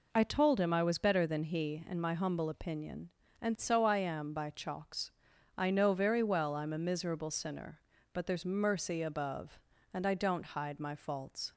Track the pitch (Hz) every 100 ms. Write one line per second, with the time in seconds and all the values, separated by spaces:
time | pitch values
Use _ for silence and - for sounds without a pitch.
0 | _ 220 220 - 302 233 170 170 170 170
1 | 208 190 165 156 156 170 151 156 - 175
2 | 170 165 190 175 156 151 - 156 151 143
3 | 170 _ _ _ 233 220 - 233 220 202
4 | 185 156 147 151 151 - - 151 151 -
5 | - _ _ _ _ - 185 196 202 185
6 | 202 233 220 180 151 147 151 156 170 175
7 | 175 160 160 - 160 143 - 156 _ _
8 | _ 180 170 175 180 196 208 196 - 165
9 | 160 151 143 135 - - _ _ _ 185
10 | 196 190 196 175 156 151 147 147 147 147
11 | - 143 135 - -